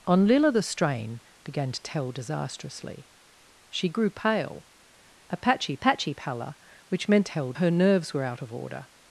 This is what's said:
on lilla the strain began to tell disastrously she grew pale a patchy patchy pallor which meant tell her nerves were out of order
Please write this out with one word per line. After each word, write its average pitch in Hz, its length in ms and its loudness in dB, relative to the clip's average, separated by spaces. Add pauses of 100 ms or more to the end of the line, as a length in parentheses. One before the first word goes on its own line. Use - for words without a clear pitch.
on 185 200 6
lilla 285 260 6
the 226 120 2
strain 117 580 -4 (220)
began 139 280 -4
to - 100 -8
tell 131 300 -6
disastrously - 1000 -8 (580)
she - 180 -4
grew 208 220 0
pale - 560 -2 (640)
a - 80 -4
patchy 233 400 0
patchy - 380 0
pallor 123 420 -8 (320)
which - 220 -2
meant 208 160 6
tell 135 320 -2
her 170 160 2
nerves 180 440 4
were 139 80 0
out 123 200 -6
of 113 100 -10
order 131 340 -10 (240)